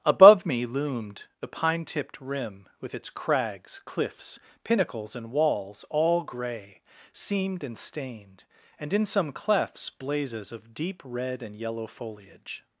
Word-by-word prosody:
Above 195 -1 +11
me 120 -1 0
loomed 120 -5 -5 0.2
the - - -6
pine 165 0 0
tipped 145 -3 -5
rim, 125 -8 -6
with - - -8
its - - -6
crags, - - -2
cliffs, - - -4 0.2
pinnacles, 125 - 0
and 115 -2 -9
walls, 105 -9 0
all 165 +3 +3
gray, 120 -8 -8 0.3
seamed 190 -4 -2
and 120 -5 -7
stained, 110 -10 -5 0.4
and 150 +4 -6
in 210 +1 +3
some 190 -7 +2
clefts 210 +8 0
blazes 135 -6 -4
of 115 0 -13
deep 180 +9 -5
red 130 0 -5
and 105 - -10
yellow 115 +1 -5
foliage. 110 -3 -11
130 Hz, 140 wpm, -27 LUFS, 115-160 Hz, 0.4 s, Above